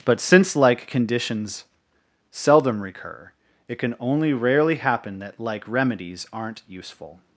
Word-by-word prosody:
But 120 -2 +2
since 185 0 +5
like 125 -4 +3
conditions 115 -4 -4 0.7
seldom 135 -7 +3
recur, 95 -1 -14 0.4
it 120 - -10
can 120 -2 -4
only 145 +5 0
rarely 140 +6 +2
happen 105 -8 -3
that 100 +3 -15
like 110 -2 -7
remedies 105 -8 -3
aren't 110 0 -10
useful. 90 -1 -17
120 Hz, 130 wpm, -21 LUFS, 105-135 Hz, 0.7 s, since